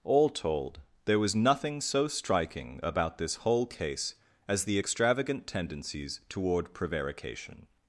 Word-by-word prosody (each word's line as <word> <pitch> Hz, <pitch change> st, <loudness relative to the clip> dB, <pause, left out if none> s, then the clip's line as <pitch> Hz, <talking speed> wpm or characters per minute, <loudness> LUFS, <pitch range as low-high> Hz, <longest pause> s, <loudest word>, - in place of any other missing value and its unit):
All 145 Hz, +2 st, +6 dB
told, 80 Hz, -, -3 dB, 0.3 s
there 105 Hz, 0 st, +5 dB
was 105 Hz, 0 st, +2 dB
nothing 140 Hz, +5 st, +3 dB
so 140 Hz, +1 st, +3 dB
striking 80 Hz, -, -1 dB
about -, -, 0 dB
this -, -, -1 dB
whole 120 Hz, +2 st, +2 dB
case 115 Hz, -, -4 dB, 0.3 s
as 100 Hz, -1 st, +2 dB
the 100 Hz, -1 st, +2 dB
extravagant 125 Hz, +7 st, +2 dB
tendencies 75 Hz, -5 st, -6 dB
toward 90 Hz, -3 st, -1 dB
prevarication. -, -, -6 dB
105 Hz, 130 wpm, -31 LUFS, 85-140 Hz, 0.3 s, All